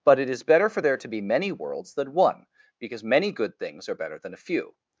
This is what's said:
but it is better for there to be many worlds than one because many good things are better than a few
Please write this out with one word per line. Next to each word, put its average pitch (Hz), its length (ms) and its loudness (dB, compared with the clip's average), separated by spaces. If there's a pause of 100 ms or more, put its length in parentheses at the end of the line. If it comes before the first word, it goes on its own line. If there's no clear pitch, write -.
but 139 160 8
it 135 100 -2
is 123 140 -6
better 170 260 4
for 208 120 -4
there 139 160 2
to - 100 -14
be 107 140 -6
many 127 300 -2
worlds 143 420 -8
than 139 200 -4
one 160 320 2 (340)
because 113 240 -10
many 147 280 2
good 107 280 -4
things 85 280 -10
are 98 80 -6
better 78 240 -10
than 90 140 -14
a 85 40 -18
few - 380 -6 (240)